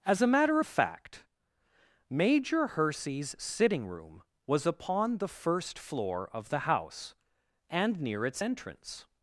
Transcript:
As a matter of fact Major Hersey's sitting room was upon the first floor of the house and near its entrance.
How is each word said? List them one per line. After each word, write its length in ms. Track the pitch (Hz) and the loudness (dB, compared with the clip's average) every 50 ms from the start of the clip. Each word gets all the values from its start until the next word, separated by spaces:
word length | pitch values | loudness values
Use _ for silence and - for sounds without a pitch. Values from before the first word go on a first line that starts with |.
| _ | _
As 160 | 185 202 185 | 2 4 4
a 80 | 247 | 4
matter 320 | 240 254 277 302 302 311 | 4 6 6 6 4 4
of 100 | 311 311 | 2 0
fact 600 | - - - 117 82 82 - _ - - - - _ _ _ _ _ _ _ _ _ _ _ _ _ _ _ _ _ | 2 2 0 0 0 -2 -12 _ -20 -20 -20 -20 _ _ _ _ _ _ _ _ _ _ _ _ _ _ _ _ _
Major 560 | 123 147 175 226 294 294 262 - 320 330 302 - - | 0 2 4 6 4 4 2 2 0 0 0 0 0
Hersey's 580 | 160 156 151 147 - - 143 135 139 147 131 - - | 0 0 0 0 -4 -8 -6 -6 -6 -6 -8 -10 -10
sitting 480 | - - - - 226 233 196 143 107 | -10 -10 0 2 4 4 4 0 -2
room 360 | 92 90 85 80 80 78 85 - _ _ _ _ | -6 -8 -10 -12 -14 -18 -20 -20 _ _ _ _
was 200 | - 139 151 - | 2 2 4 4
upon 520 | 170 165 _ - - 185 196 220 233 240 190 | 0 -2 _ -4 -2 0 0 2 0 0 -2
the 100 | 202 185 | -4 -6
first 500 | - - - 170 170 180 170 - - - | -6 -4 0 0 0 0 -2 -6 -12 -14
floor 500 | - - 151 127 104 95 90 90 95 - - | -10 -6 -4 -2 -2 -2 -2 -4 -4 -6 -8
of 160 | 113 107 - | -10 -6 -4
the 180 | - 143 - 156 | -4 -2 2 2
house 460 | 160 104 78 - - - - - - _ _ _ _ _ _ _ _ _ _ _ | 2 2 0 -6 -12 -14 -14 -14 -16 _ _ _ _ _ _ _ _ _ _ _
and 280 | 160 175 196 226 220 170 | -2 0 0 0 0 0
near 280 | 147 120 104 104 113 | -2 -2 0 0 -2
its 160 | 131 135 - | -2 -2 -2
entrance. 680 | 151 156 254 - - 95 76 _ _ - - - - _ _ _ | -4 -4 -4 -6 -8 -14 -14 _ _ -16 -16 -16 -18 _ _ _